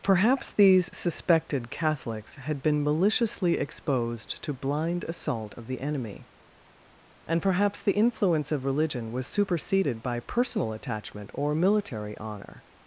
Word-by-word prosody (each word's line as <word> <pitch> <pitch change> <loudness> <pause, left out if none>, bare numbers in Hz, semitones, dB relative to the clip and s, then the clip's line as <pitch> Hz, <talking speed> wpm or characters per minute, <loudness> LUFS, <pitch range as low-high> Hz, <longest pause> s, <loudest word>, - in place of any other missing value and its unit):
Perhaps 205 +7 +3
these 190 -3 +6
suspected 160 -7 +1
Catholics 125 -9 -3
had 140 +1 -5
been 150 -1 +2
maliciously 185 +3 +2
exposed 120 -6 -2
to 150 - -2
blind 150 +6 -2
assault 130 -10 -4
of 115 -1 -12
the 130 -1 -5
enemy; 135 -7 -5 1.0
and 165 +1 0
perhaps 195 +1 +2
the 200 - +2
influence 200 -9 +2
of 140 -4 -1
religion 135 -5 -1
was 130 +1 -3
superseded 190 - 0
by 120 -1 -2
personal 235 - -1
attachment 110 -3 -7
or 145 +1 -1
military 160 - +1
honor. 105 -2 -10
150 Hz, 130 wpm, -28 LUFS, 120-185 Hz, 1.0 s, these